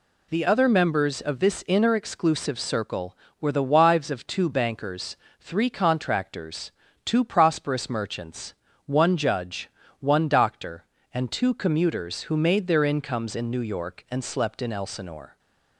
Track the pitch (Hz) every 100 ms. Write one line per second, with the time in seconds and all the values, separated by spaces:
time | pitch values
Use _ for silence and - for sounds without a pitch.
0 | _ _ _ 165 160 214 262 196 175 151
1 | 147 - - 127 196 - - 190 233 220
2 | - - 170 156 - 127 - 123 110 101
3 | 90 _ _ _ 151 139 131 151 165 170
4 | 143 131 - - 170 131 120 110 101 92
5 | - - _ _ - 180 240 - 180 160
6 | - 104 92 90 80 - - _ _ _
7 | - 240 240 - 160 - - 127 - 117
8 | 104 - 82 - - _ _ _ - 139
9 | 170 175 143 95 90 - - _ - _
10 | 135 151 160 135 110 _ 87 85 _ _
11 | _ 123 127 - 254 247 185 156 175 113
12 | 87 - - 156 165 196 180 160 147 147
13 | - 120 113 113 117 123 113 95 87 -
14 | _ 127 - 139 110 - 120 101 98 -
15 | 92 78 69 _ _ _ _